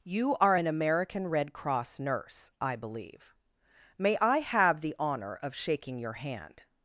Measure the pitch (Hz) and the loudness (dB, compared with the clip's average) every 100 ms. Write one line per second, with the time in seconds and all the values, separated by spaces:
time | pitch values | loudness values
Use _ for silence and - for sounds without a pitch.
0 | 180 196 262 285 202 180 170 156 156 165 | -4 -2 0 4 6 6 4 2 2 2
1 | 185 202 185 160 143 - 151 127 120 - | 0 -4 0 0 0 -4 -2 -2 -2 -4
2 | 139 123 - - - _ 135 120 110 113 | -2 -4 -4 -10 -10 _ -4 -4 -8 -10
3 | 90 - - _ _ _ _ _ - - | -12 -18 -20 _ _ _ _ _ -20 0
4 | 202 214 220 269 - 226 180 156 156 - | 0 4 4 2 2 4 4 4 -2 -2
5 | 151 131 98 101 143 - - 151 - 127 | -2 -2 -4 -6 -6 -6 -2 -2 -4 -8
6 | 117 110 143 113 78 - - _ | -8 -8 -8 -8 -10 -20 -20 _